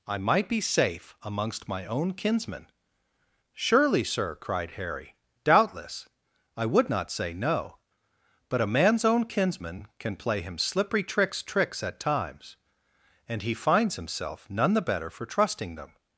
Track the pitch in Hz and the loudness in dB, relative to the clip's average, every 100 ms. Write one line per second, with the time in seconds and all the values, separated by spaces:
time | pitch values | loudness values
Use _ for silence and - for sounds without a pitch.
0 | - 101 101 160 202 226 - - 113 85 | -4 -2 2 2 2 -2 0 2 2 0
1 | - - 107 104 107 - - 95 92 120 | -14 -12 -6 -4 -4 -6 -6 -6 -4 -4
2 | 180 185 208 226 - 71 - _ _ _ | -4 -2 0 0 -2 -10 -12 _ _ _
3 | _ _ _ _ _ - - 233 294 185 | _ _ _ _ _ -6 4 4 6 2
4 | 123 - 92 76 - 92 85 - 90 71 | 0 -2 -2 -4 -4 -2 -2 -6 -6 -6
5 | 67 _ _ _ - 170 - 87 78 - | -10 _ _ _ 6 6 6 -4 -12 -14
6 | - _ _ _ _ - 113 175 - 104 | -16 _ _ _ _ -4 2 2 4 0
7 | 87 - 90 85 127 147 - - _ _ | -2 -4 -6 -4 -2 -2 -4 -14 _ _
8 | _ _ _ _ _ 123 104 120 185 226 | _ _ _ _ _ 0 2 4 4 4
9 | 226 233 233 - 190 - 85 85 - _ | 4 2 2 0 0 -2 -8 -10 -14 _
10 | 113 98 120 104 87 85 - 185 202 220 | -6 -4 -2 -2 -2 -4 -2 -2 0 -2
11 | 190 - 190 - - 202 170 - 95 - | 0 0 0 0 -2 0 0 -2 -6 -4
12 | 151 143 82 67 - - _ _ _ _ | -2 -2 -2 -10 -20 -20 _ _ _ _
13 | _ _ - 113 110 110 - 185 226 - | _ _ -6 -4 -2 0 2 4 2 -4
14 | 82 - 76 80 - 98 139 214 165 90 | -8 -6 -6 -8 -8 0 2 2 0 -2
15 | 80 - 117 - 208 - 95 80 71 _ | -4 -10 -6 0 0 0 -8 -8 -14 _
16 | _ | _